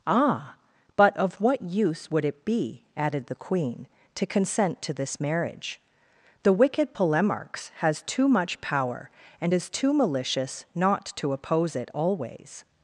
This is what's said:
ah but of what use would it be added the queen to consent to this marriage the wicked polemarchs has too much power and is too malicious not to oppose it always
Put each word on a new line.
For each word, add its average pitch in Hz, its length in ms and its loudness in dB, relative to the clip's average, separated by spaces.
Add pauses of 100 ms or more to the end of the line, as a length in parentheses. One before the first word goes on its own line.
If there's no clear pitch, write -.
ah 175 480 2 (400)
but 202 200 6
of 185 200 0
what 240 260 0
use 180 500 -2
would 156 140 0
it 147 220 -4
be 139 400 -2 (100)
added 147 300 -2
the 127 100 -8
queen 156 500 -4 (300)
to - 100 -2
consent 190 560 0
to 160 120 -6
this - 260 -6
marriage 151 600 -4 (640)
the 202 100 6
wicked 277 420 2
polemarchs 160 840 0
has 156 260 0
too 269 260 0
much 185 320 2
power 131 480 -4 (320)
and 170 140 2
is 175 160 0
too 277 240 0
malicious 139 720 -2 (100)
not 185 300 0 (100)
to 143 160 -4
oppose 160 460 -2
it 120 180 -6
always 160 680 -4 (180)